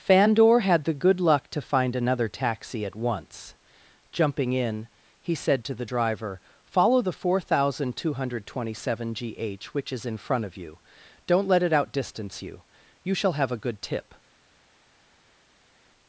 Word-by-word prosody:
Fandor 220 +5 +7
had 175 -7 +3
the 160 - 0
good 185 +5 +3
luck 155 -5 +4
to 150 - -3
find 130 -3 +1
another 125 -1 +1
taxi 110 +1 -4
at 100 - -8
once; 115 -3 -5 0.6
jumping 145 -5 +1
in, 115 -4 -2 0.3
he 170 -1 -2
said 135 -4 0
to 135 +1 -5
the 125 +2 -6
driver: 110 -4 -2 0.3
"Follow 240 +8 +4
the 185 - -1
four 185 +2 0
thousand 140 -5 0
two 160 -3 -2
hundred 125 -5 -5
twenty 110 -4 -6
seven 115 -2 -3
G 115 -1 -7
H 105 +1 -7
which 140 -1 -3
is 130 -3 -6
in 115 -2 -4
front 120 +1 -2
of 95 - -10
you: 85 -4 -13 0.5
don't 190 +3 +3
let 180 -1 +5
it 175 -2 +1
outdistance 135 -8 -2
you... - - -12 0.4
you 190 +1 -1
shall 190 -1 +1
have 140 -4 0
a 125 - -2
good 110 -2 -6
tip!" - - -6
130 Hz, 170 wpm, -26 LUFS, 115-170 Hz, 0.6 s, Fandor